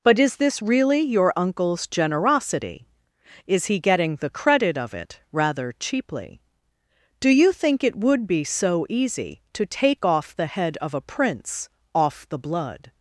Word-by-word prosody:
But 235 -2 +7
is 270 -2 +3
this 285 -5 0
really 265 +7 +3
your 210 -11 +3
uncle's 175 -1 -1
generosity? 175 - 0 0.6
Is 190 -4 +1
he 205 -3 0
getting 175 -4 +2
the 150 0 -6
credit 285 - +2
of 120 -4 -7
it 85 0 -12
rather 150 -5 -1
cheaply? 265 0 -6 0.8
Do 265 - +1
you 320 +8 +7
think 295 -6 0
it 240 - +1
would 240 +2 +2
be 165 -6 -1
so 175 -2 0
easy 245 +1 -3
to 210 - -3
take 275 +1 +1
off 155 -4 0
the 170 -3 -2
head 165 -2 -4
of 150 0 -5
a 140 - -3
prince - - -3 0.3
off 150 -4 0
the - - -7
blood?" 145 -3 -7
185 Hz, 160 wpm, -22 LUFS, -, 0.8 s, But